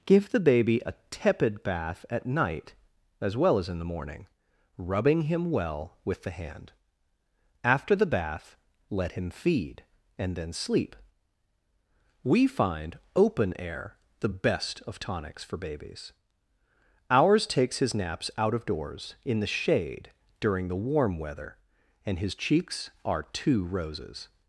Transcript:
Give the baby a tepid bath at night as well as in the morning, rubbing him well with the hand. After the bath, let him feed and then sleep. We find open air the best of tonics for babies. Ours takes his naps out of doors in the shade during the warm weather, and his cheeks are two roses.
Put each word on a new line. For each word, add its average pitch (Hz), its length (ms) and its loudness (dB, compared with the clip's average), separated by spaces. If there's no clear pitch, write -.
Give 202 240 6
the 247 100 2
baby 120 460 6
a - 80 -6
tepid 135 540 0
bath 85 460 -4
at 117 160 -4
night 127 480 -2
as 104 180 -2
well 147 220 4
as 90 100 -4
in 87 80 -6
the 82 80 -6
morning, 85 420 -8
rubbing 110 460 2
him 170 280 -2
well 80 520 -4
with 95 200 -4
the 98 80 -6
hand. 82 400 -12
After 135 320 4
the 196 120 2
bath, 85 480 -4
let 92 220 -2
him 90 180 -6
feed 101 540 -2
and 92 180 -2
then 85 160 -6
sleep. - 440 -2
We 214 240 6
find 82 500 -2
open 180 440 4
air 85 380 -10
the - 80 0
best 92 600 -2
of - 120 -12
tonics 80 440 -8
for - 140 -10
babies. - 560 -12
Ours 190 360 6
takes - 320 0
his 127 160 0
naps 87 440 -4
out 110 160 0
of 117 140 -4
doors 76 480 -6
in 113 140 0
the 104 80 0
shade 92 640 -2
during 92 280 0
the 90 80 -2
warm 113 420 0
weather, 76 400 -10
and 95 140 -2
his 95 160 -2
cheeks - 560 -2
are 80 300 -2
two 110 320 2
roses. 85 640 -6